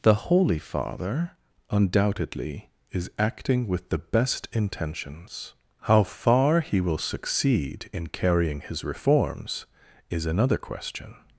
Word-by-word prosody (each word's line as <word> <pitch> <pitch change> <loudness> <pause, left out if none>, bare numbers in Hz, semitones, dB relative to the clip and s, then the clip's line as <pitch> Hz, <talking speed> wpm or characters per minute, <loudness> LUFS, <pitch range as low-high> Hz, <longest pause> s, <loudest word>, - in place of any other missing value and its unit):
"The 110 +8 +4
Holy 180 - +5
Father, 120 - -4 0.4
undoubtedly, 100 -6 0 0.2
is 90 0 -4
acting 120 +3 0
with 90 -1 -3
the - - +1
best 115 - 0
intentions; 80 -7 -5 0.3
how 110 -1 +6
far 135 - +4
he 100 -10 0
will 85 -4 0
succeed 115 - 0
in 85 -2 -5
carrying 85 -3 +1
his - - -6
reforms - - 0 0.4
is 85 -2 -3
another 95 +11 +2
question. - - -9
100 Hz, 115 wpm, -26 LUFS, 85-120 Hz, 0.4 s, how